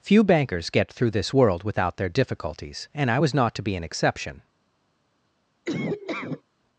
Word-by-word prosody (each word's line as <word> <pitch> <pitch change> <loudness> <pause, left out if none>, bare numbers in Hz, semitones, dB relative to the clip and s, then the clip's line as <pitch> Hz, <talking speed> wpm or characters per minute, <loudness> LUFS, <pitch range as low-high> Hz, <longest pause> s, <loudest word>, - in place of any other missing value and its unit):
Few 210 +3 +7
bankers 140 - +2
get - - +2
through 120 -2 0
this 105 +3 -2
world 105 -9 +4
without 90 -4 -2
their 95 - -2
difficulties, 75 -4 -4
and 140 -6 0
I - - +3
was 160 -4 +2
not 120 -6 +2
to - - -6
be 105 - -2
an 90 - -5
exception. 80 - -2
110 Hz, 150 wpm, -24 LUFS, 90-140 Hz, -, Few